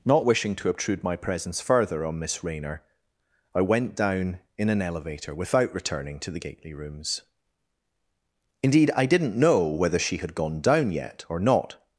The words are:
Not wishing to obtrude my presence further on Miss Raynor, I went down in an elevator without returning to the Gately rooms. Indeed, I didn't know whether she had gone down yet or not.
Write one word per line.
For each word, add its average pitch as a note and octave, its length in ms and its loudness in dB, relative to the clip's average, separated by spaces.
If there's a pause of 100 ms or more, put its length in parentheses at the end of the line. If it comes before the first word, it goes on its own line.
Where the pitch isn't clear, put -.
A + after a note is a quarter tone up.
Not C3+ 220 4
wishing A2 340 2
to - 120 -2
obtrude F2+ 360 -2
my F2 140 -2
presence F2 440 -6
further F#2 440 0
on D#2+ 140 -4
Miss D#2+ 260 -6
Raynor, D2+ 380 -6 (720)
I F#2 80 2
went G#2+ 320 2
down F#2+ 460 0 (180)
in G#2+ 100 0
an G#2 140 0
elevator D#2 520 -6
without A#2+ 380 0
returning D2 480 -6
to F#2+ 100 -10
the E2 100 -8
Gately D#2 340 -12
rooms. D2 480 -10 (1400)
Indeed, C#3+ 340 6
I C3 80 4
didn't C3 320 2
know B2 300 6
whether E2 320 2
she - 180 -2
had E2 180 -8
gone D#2 260 -4
down C3 300 2
yet C#2 380 -8
or E2+ 100 -6
not. A2 380 2 (220)